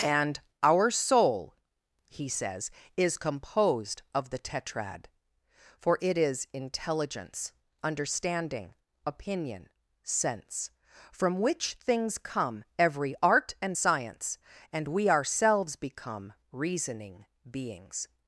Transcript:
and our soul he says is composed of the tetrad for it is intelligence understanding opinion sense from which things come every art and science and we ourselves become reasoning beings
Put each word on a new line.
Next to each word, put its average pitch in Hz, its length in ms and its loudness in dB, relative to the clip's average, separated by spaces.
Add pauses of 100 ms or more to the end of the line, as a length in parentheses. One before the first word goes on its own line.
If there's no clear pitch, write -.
and 147 380 2 (240)
our 175 260 6
soul 160 640 2 (560)
he 147 180 -8
says 117 440 -6 (260)
is 180 220 2
composed 143 800 0 (140)
of 135 160 -2
the 131 80 -6
tetrad 101 720 -8 (680)
for - 240 2
it 185 160 0
is 143 340 2
intelligence 135 1000 -6 (300)
understanding 147 920 -2 (320)
opinion 143 640 -4 (320)
sense - 720 -4 (400)
from 180 280 0
which 277 360 0
things 226 420 0
come 120 480 -4 (140)
every 143 420 2
art 190 400 4
and 190 160 -2
science 143 640 0 (320)
and 156 160 -4
we 196 220 2
ourselves 180 680 4
become 107 580 -10 (200)
reasoning 113 720 -6 (260)
beings 110 560 -10 (200)